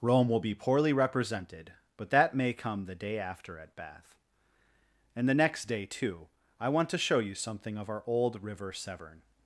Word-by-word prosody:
Rome 125 +1 +5
will 115 -1 +3
be 110 -2 -3
poorly 145 +6 +3
represented, 115 -11 -1 0.2
but - - -11
that 125 - +6
may 125 -2 +1
come 105 -4 -6
the 95 0 -11
day 105 +4 -5
after 90 -3 -9
at 80 - -19
Bath. - - -15 1.0
And 125 +2 +1
the 135 - +5
next 155 +2 +3
day 110 -5 -3
too 85 -4 -5 0.3
I 120 - -1
want 165 +3 +2
to 180 - -1
show 165 - +3
you 100 -4 -4
something 105 +1 -6
of 105 +1 -9
our 105 -1 -6
old 120 -3 0
River 100 -2 -9
Severn. 80 -4 -11
110 Hz, 190 wpm, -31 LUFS, 95-125 Hz, 1.0 s, that